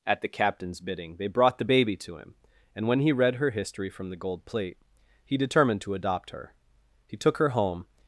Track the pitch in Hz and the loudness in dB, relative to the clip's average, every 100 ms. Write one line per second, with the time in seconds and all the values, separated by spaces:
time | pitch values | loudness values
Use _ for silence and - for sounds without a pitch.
0 | - 104 107 - 104 - 90 90 90 87 | -2 -2 -2 0 0 0 -10 -10 -10 -10
1 | 82 82 101 117 123 - 113 131 113 92 | -10 -8 -4 4 4 2 2 4 2 -2
2 | - 82 - - _ _ _ - 110 127 | -10 -14 -16 -20 _ _ _ -4 0 4
3 | 151 131 127 127 143 104 95 - 95 - | 4 4 2 2 -2 -2 -6 -6 -8 -6
4 | 95 90 95 90 - 117 92 - _ _ | -10 -6 -6 -6 -6 -6 -6 -8 _ _
5 | _ _ _ 135 135 160 131 104 - 95 | _ _ _ -2 2 4 4 2 -2 -4
6 | 95 90 - - - _ _ _ _ _ | -2 -4 -6 -16 -16 _ _ _ _ _
7 | _ - 156 - 151 123 98 87 - _ | _ 0 0 2 0 2 0 -2 -12 _